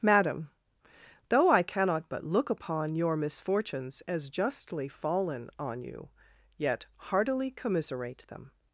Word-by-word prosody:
Madam, 200 -8 +5 0.8
Though 360 - +8
I 180 - +8
cannot 175 -4 0
but - - -6
look 210 - +2
upon 160 -8 -2
your 165 0 +2
misfortunes 150 -3 -2
as 165 -5 -3
justly 170 - -3
fallen 155 -4 -2
on 115 +2 -5
you, 125 - -12 0.5
yet - - -1
heartily 260 +7 0
commiserate 150 - -3
them. - - -15
165 Hz, 125 wpm, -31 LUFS, 150-200 Hz, 0.8 s, Though